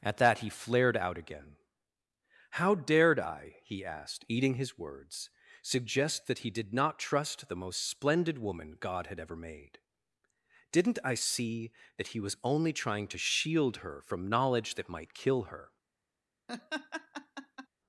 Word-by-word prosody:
At 105 - -2
that 120 -4 +7
he 110 -3 -6
flared 125 +2 +3
out 90 -5 -2
again. 75 -3 -15 0.9
How 195 +5 +4
dared 160 0 +6
I, - - -7
he 95 -1 -9
asked, - - -9
eating 130 +3 +2
his 130 0 -5
words, - - -10 0.3
suggest 130 +4 0
that 130 - -1
he 120 - -4
did 115 -2 -6
not 150 +5 +2
trust 145 0 -1
the - - -6
most 90 0 -4
splendid 160 +1 +1
woman 85 -7 -7
God 90 -3 -5
had - - -11
ever 80 +1 -11
made? 80 -3 -15 0.9
Didn't 205 +8 +4
I 130 - +1
see 115 -1 -1 0.3
that - - -5
he 115 - -6
was 100 -1 -4
only 155 +6 +2
trying 105 -6 -2
to - - -8
shield 155 -8 +3
her - - -11
from 90 +2 -6
knowledge 115 0 +2
that - - -8
might 85 -2 -11
kill 130 -2 +1
her? - - -15
115 Hz, 150 wpm, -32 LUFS, 95-140 Hz, 0.9 s, that